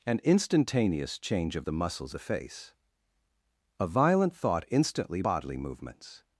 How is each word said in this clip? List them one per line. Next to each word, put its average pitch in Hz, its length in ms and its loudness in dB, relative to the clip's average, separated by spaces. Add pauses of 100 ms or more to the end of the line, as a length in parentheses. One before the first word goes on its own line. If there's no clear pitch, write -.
An 117 200 0
instantaneous 123 960 2
change 85 360 -2
of 71 120 -4
the 78 100 -4
muscles 82 400 -4
the 71 60 -10
face. - 560 -8 (1040)
A 95 80 0
violent 170 480 2
thought 87 320 -2
instantly 117 540 0
bodily 78 360 -2
movements. 64 680 -12 (160)